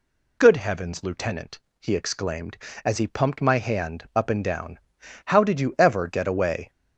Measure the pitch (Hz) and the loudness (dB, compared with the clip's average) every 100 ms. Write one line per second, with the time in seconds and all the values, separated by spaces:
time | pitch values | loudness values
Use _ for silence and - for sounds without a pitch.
0 | _ _ _ _ 240 160 104 92 87 85 | _ _ _ _ 6 6 -2 -6 -6 -6
1 | 92 85 117 85 - - _ _ - 92 | -8 -6 -6 -6 -12 -20 _ _ -4 -2
2 | - - 95 80 85 - - - - 110 | -4 -6 -6 -6 -10 -14 -18 -6 -4 -2
3 | 107 - 139 - 135 127 110 104 82 101 | -4 0 -2 2 0 0 -2 -4 -4 -10
4 | - 113 110 107 95 82 85 80 _ _ | -2 -2 0 -2 -2 -4 -8 -16 _ _
5 | - - - 196 208 151 131 - 175 98 | -20 -18 2 4 4 0 -2 4 4 4
6 | 87 95 92 92 90 82 87 _ _ | -4 -2 -2 0 0 -2 -8 _ _